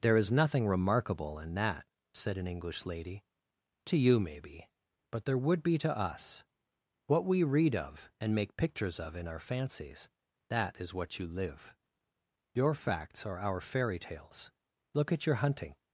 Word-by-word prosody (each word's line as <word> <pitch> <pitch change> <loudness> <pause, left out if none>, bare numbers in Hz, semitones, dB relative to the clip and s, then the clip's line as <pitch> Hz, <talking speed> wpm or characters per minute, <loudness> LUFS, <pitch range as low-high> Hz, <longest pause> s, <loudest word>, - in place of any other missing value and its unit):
"There 110 -1 +7
is 110 -1 +5
nothing 140 -4 +5
remarkable 95 -5 +2
in 80 +2 -9
that," 100 -3 0 0.3
said 100 - -3
an 95 -1 -4
English 85 -1 -6
lady. 90 +3 -8 0.6
"To 175 - +4
you, 125 -4 +8
maybe; 75 -8 -7 0.4
but 115 -3 -5
there 135 -1 +2
would 160 +6 +3
be 170 -1 +4
to 155 -5 0
us. 95 -4 -4 0.6
What 145 +4 +4
we 185 -1 +4
read 155 +1 +5
of 75 -1 -6
and 110 0 +1
make 105 -2 -1
pictures 105 - -1
of 80 -1 -8
in 85 -1 -7
our 80 0 -7
fancies, 130 +9 -6 0.4
that - - -1
is 90 +1 -7
what 90 0 -5
you 90 - -5
live. 85 -4 -7 0.8
Your 140 +5 +4
facts 140 - -4
are 95 -2 -5
our 95 -2 -2
fairy 125 -9 -1
tales. 85 - -9 0.4
Look 150 +5 +2
at 160 -4 +1
your 155 -2 +4
hunting." 120 - -1
105 Hz, 170 wpm, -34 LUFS, 90-140 Hz, 0.8 s, you